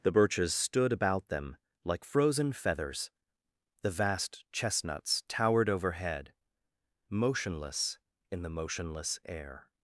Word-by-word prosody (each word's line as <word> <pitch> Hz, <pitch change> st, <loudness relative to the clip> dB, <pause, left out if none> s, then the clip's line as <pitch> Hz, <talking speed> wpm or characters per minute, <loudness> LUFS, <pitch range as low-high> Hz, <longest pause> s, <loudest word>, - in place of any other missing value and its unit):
The -, -, +4 dB
birches 90 Hz, -5 st, +5 dB
stood 130 Hz, -1 st, +3 dB
about 95 Hz, -3 st, +1 dB
them 70 Hz, -3 st, -5 dB, 0.3 s
like 85 Hz, 0 st, -3 dB
frozen 145 Hz, 0 st, +3 dB
feathers; -, -, -2 dB, 0.7 s
the 105 Hz, -, 0 dB
vast 100 Hz, 0 st, -1 dB
chestnuts -, -, 0 dB
towered 115 Hz, 0 st, +4 dB
overhead, 90 Hz, -6 st, -2 dB, 0.8 s
motionless 100 Hz, -, 0 dB, 0.3 s
in 90 Hz, -2 st, -5 dB
the 80 Hz, -1 st, -7 dB
motionless 80 Hz, -1 st, -3 dB
air. 75 Hz, -6 st, -12 dB
95 Hz, 110 wpm, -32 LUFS, 80-110 Hz, 0.8 s, birches